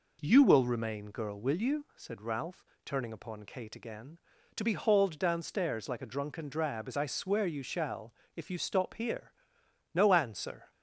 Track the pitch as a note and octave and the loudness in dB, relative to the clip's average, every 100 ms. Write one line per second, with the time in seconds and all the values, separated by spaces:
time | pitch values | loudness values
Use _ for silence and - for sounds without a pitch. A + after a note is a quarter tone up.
0 | _ _ D3 B3 A#3+ C#3+ A#2+ A#2 A2+ G#2+ | _ _ 6 8 10 8 6 0 -2 -4
1 | G#2 A2 G#2+ G2+ A#2 E3+ A#3+ D4+ C#4+ _ | -8 -6 -6 -2 -2 0 -2 -4 -6 _
2 | - A2 G#2+ A2+ D#3 - _ _ - C#3 | -12 -8 -4 -4 -4 -10 _ _ -6 -4
3 | A#2+ A2 - G#2+ G#2 - A2 A#2 A#2 G#2+ | -4 -8 -10 -10 -10 -10 -10 -10 -12 -12
4 | B2+ E3 _ _ _ - G#3+ E3+ - G3+ | -12 -18 _ _ _ -4 -2 0 4 4
5 | G3 D3+ F3+ E3+ E3+ - E3+ A2+ A#2+ A#2+ | 4 2 0 0 -4 -4 -2 -2 -4 -6
6 | A#2 B2+ C#3+ E3 D3 D3+ D#3 A2+ A2 C#3+ | -4 -6 -4 -6 -6 -2 -2 -4 -4 -4
7 | D3 - F#3 G3+ G3 D3 C3 F3+ D3 G2+ | -4 -6 -2 0 0 -4 -6 -4 -4 -6
8 | A2 _ _ - - F3+ - F#3+ F#3 - | -10 _ _ -14 -8 -6 -2 0 -2 -6
9 | A#3 - - _ _ _ _ _ _ E3 | -6 -6 -10 _ _ _ _ _ _ 2
10 | G#3 F3+ B2 G#2+ - - - _ | 6 4 2 -8 -10 -10 -16 _